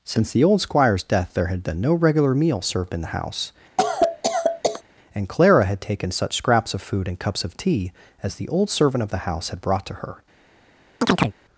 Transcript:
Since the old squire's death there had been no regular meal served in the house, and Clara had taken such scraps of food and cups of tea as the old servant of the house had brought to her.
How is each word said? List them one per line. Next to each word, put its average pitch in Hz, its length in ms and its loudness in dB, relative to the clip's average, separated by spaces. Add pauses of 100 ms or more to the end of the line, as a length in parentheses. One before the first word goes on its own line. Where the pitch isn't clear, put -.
Since - 280 -2
the 120 120 4
old 190 180 4
squire's 120 420 2
death 92 300 0
there 90 140 0
had 90 160 -4
been 82 160 -4
no 131 140 2
regular 156 400 2
meal 139 280 2
served - 320 -4
in 85 80 -4
the 82 60 -6
house, - 440 -6 (1600)
and 101 140 -4
Clara 165 360 6
had 95 160 -2
taken 98 300 -4
such - 260 -4
scraps - 380 2
of 98 80 -6
food 95 240 -4
and 92 120 -6
cups - 260 -4
of - 120 -10
tea 104 360 -2 (300)
as 101 120 -4
the - 140 -10
old 202 200 0
servant 131 340 0
of 104 80 -4
the 98 140 -6
house 85 240 -4
had 90 120 -10
brought 95 260 -2
to - 80 -12
her. - 260 -12 (1400)